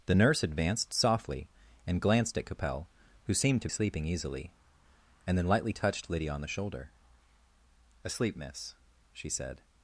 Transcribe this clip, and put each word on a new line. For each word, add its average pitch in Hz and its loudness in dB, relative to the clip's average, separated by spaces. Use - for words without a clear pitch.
The 92 4
nurse 117 6
advanced 82 -2
softly, 110 0
and 87 0
glanced 110 4
at - -4
Capel, 71 -6
who 101 0
seemed 135 2
to - -6
sleeping 87 -2
easily, 73 -4
and 92 2
then 87 2
lightly 107 2
touched - -2
Lydia 80 0
on 73 -4
the 73 -8
shoulder. 95 -8
"Asleep, 110 0
miss?" - -10
she - -10
said. - -6